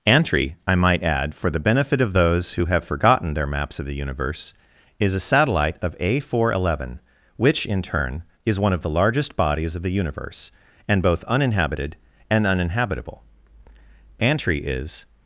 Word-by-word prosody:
Antri, 65 Hz, +6 st, +4 dB
I 95 Hz, -, +3 dB
might 90 Hz, -1 st, +3 dB
add, 75 Hz, -2 st, -1 dB
for -, -, -2 dB
the 80 Hz, -, -2 dB
benefit 135 Hz, -, +2 dB
of 115 Hz, -7 st, +1 dB
those 85 Hz, -1 st, +3 dB
who 85 Hz, -, -1 dB
have 85 Hz, 0 st, +1 dB
forgotten 80 Hz, -4 st, +3 dB
their 75 Hz, -1 st, -1 dB
maps 70 Hz, 0 st, -4 dB
of -, -, -6 dB
the 70 Hz, 0 st, -7 dB
universe, 70 Hz, -2 st, -6 dB, 0.4 s
is 100 Hz, -2 st, +2 dB
a 95 Hz, -, 0 dB
satellite 90 Hz, -, +3 dB
of 90 Hz, -3 st, -3 dB
A 110 Hz, +10 st, +1 dB
four 115 Hz, -4 st, 0 dB
eleven, 80 Hz, -, -2 dB, 0.4 s
which, -, -, +3 dB
in 95 Hz, -3 st, -2 dB
turn, 75 Hz, -3 st, -4 dB, 0.2 s
is 110 Hz, -4 st, 0 dB
one 105 Hz, -2 st, +2 dB
of 90 Hz, -, -2 dB
the 85 Hz, -, -4 dB
largest 115 Hz, -, +1 dB
bodies 80 Hz, +3 st, 0 dB
of 90 Hz, -, -8 dB
the 95 Hz, -, -2 dB
universe, 90 Hz, -6 st, -4 dB, 0.4 s
and 100 Hz, -3 st, +2 dB
both 90 Hz, -2 st, +2 dB
uninhabited 85 Hz, -, 0 dB, 0.3 s
and 110 Hz, -1 st, +3 dB
uninhabitable. 95 Hz, +6 st, -2 dB, 1.0 s
Antri 115 Hz, -, +2 dB
is 70 Hz, +3 st, -5 dB
90 Hz, 170 wpm, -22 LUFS, 75-105 Hz, 1.0 s, Antri